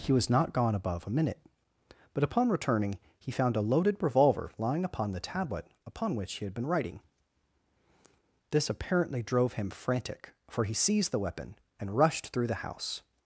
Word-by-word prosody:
He - - -1
was 125 -2 +4
not 125 - +4
gone 120 -3 +3
above 90 -3 -3
a 105 - -4
minute; 155 -1 +1 0.8
but 140 - +1
upon 240 +11 +3
returning 110 - +1 0.2
he 130 - -8
found 125 -1 +1
a 110 - +2
loaded 170 - +2
revolver 140 -4 +4
lying 130 +11 0
upon 110 - -3
the 90 - -5
tablet 185 - -5 0.2
upon 225 - -3
which 95 -4 -5
he 105 - -6
had 95 -1 -8
been 120 - -4
writing. 160 -4 -1 1.5
This 150 0 +3
apparently 170 -9 0
drove 125 +3 +2
him 100 -3 -4
frantic, 125 +4 -4 0.2
for 115 - 0
he 110 0 -3
seized 205 - +4
the - - 0
weapon 100 -4 -7 0.2
and 100 +1 -6
rushed 155 +3 +4
through 120 -1 -1
the 115 - -3
house. - - -6
125 Hz, 180 wpm, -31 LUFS, 105-155 Hz, 1.5 s, was